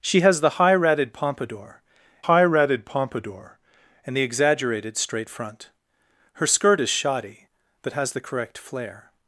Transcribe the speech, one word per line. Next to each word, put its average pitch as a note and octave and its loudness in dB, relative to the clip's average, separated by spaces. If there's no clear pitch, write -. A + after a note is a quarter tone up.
She - 2
has F3+ 4
the D3+ 2
high F#3 4
ratted D#3 0
pompadour A2+ -8
high F3 4
ratted D3 2
pompadour, G#2+ -8
and C3 -8
the C3+ 0
exaggerated A#2+ -2
straight A2 -6
front. A2 -14
Her D#3+ -2
skirt G3+ 2
is A#2 0
shoddy, A#2+ -4
but B2+ -8
has C#3 -4
the B2+ -8
correct - -8
flare. G#2+ -14